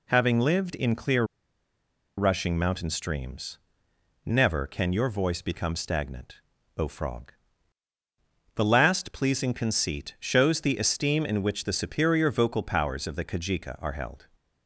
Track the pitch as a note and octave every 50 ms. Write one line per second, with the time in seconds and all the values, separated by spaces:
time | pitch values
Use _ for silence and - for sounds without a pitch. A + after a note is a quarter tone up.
0 | _ - C3 B2 A#2+ B2 A#2 A#2 A#2+ C#3+ E3+ F#3+ G3 F3 - - C3+ A#2+ A2+ -
1 | - - C3 B2 A#2 - _ _ _ _ _ _ _ _ _ _ _ _ _ _
2 | _ _ _ - G2 G2 F#2 - - F2+ E2+ E2 F2 F2+ F#2 - F2 D#2+ - -
3 | - F2 D#2 C#2 B1+ C2 B1+ - - - - _ _ _ _ _ _ _ _ _
4 | _ _ _ _ _ - A2 B2+ C3 G2+ D#2+ C#2+ C2+ - - - F#2+ F2 F2+ G2+
5 | B2+ C3 G2+ G2+ F#2+ F2+ E2+ - - F2 E2+ - F2+ E2 E2+ - - - E2+ D2+
6 | D2 C2+ C2+ B1+ - - - - _ _ _ _ _ _ _ - D#2 D2 - -
7 | D#2 C2+ A#1+ A#1 B1+ - _ _ _ _ _ _ _ _ _ _ _ _ _ _
8 | _ _ _ _ _ _ _ _ _ _ _ - G#2+ G#2+ A2+ B2 C#3+ E3+ F#3 -
9 | - - - - C#3 C3+ C3+ - - B2+ A#2+ - A#2+ A2 G#2+ - - - D2+ C#2+
10 | - - - _ - - - B2+ C3 D#3 D#3+ D#3+ - - - - G#2+ - - -
11 | D3 C#3+ D3 D#3 D#3 - G#2+ G#2 F#2+ G#2 G2 - - G#2 F#2+ - - - - -
12 | D#3 E3 E3 D#3+ D#3+ D3 G#2+ - A#2 A#2 - A2 F#2+ - - E2+ D2+ C#2+ C2 C#2
13 | - E2 D2 F2 E2+ - - F2 E2+ F#2+ F#2+ E2+ - C2+ C2 - D#2+ D#2 C#2+ D#2
14 | C2 A1 - - - _ _ _ _ _ _ _ _